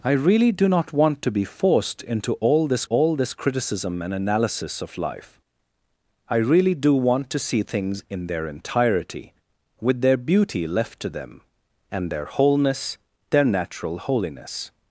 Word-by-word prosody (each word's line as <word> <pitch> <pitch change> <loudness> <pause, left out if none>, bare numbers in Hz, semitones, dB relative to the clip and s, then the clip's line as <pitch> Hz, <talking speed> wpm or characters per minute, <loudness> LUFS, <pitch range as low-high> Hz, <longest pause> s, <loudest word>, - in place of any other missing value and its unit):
"I 125 - +1
really 195 - +5
do 195 -2 +2
not 170 -4 +1
want 150 -1 +3
to 125 - -1
be 100 -2 0
forced - - +1
into 115 -3 -3
all 150 +8 +3
this 125 -4 0
all 155 +8 +2
this 130 -3 -2
criticism 105 -10 -3
and 90 +3 -5
analysis 105 +3 -1
of - - -10
life. - - -8 0.9
I - - 0
really 170 +11 +4
do 145 -2 +3
want 130 0 +2
to 145 - -1
see 120 -5 0
things 100 -2 -4
in 90 -3 -7
their 80 -2 -4
entirety, 110 +10 -1 0.5
with 125 +1 +1
their 130 0 +5
beauty 125 - +1
left 110 +8 -3
to - - -4
them, - - -11 0.5
and 90 -3 -4
their 75 - -4
wholeness, 140 - +1 0.3
their 145 -1 +5
natural 90 -4 -2
holiness. 95 - -4
125 Hz, 160 wpm, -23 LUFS, 100-145 Hz, 0.9 s, really